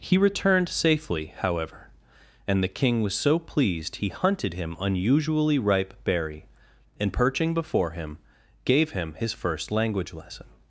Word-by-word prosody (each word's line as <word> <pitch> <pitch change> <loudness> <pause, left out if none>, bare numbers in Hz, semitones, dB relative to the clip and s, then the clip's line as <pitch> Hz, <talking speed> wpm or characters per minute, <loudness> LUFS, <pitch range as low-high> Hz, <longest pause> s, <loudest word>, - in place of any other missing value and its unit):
He 185 - +4
returned 195 -2 +4
safely, 155 - +1
however; 80 -1 -4 0.6
and 95 -1 +2
the - - +2
king 120 +3 +1
was 100 -2 -1
so 145 +9 +3
pleased 95 - -1
he 100 - -2
hunted 185 - -1
him 85 -2 -6
unusually 145 +11 +2
ripe 95 -3 0
berry, 80 -4 -2 0.5
and 100 -2 -1
perching 135 - +1
before 160 - 0
him, 80 -2 -9 0.5
gave 150 +5 +4
him 85 -5 -4
his 115 +6 -3
first 80 -5 -4
language 110 -3 -1
lesson. - - -14
105 Hz, 145 wpm, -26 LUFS, -, 0.6 s, He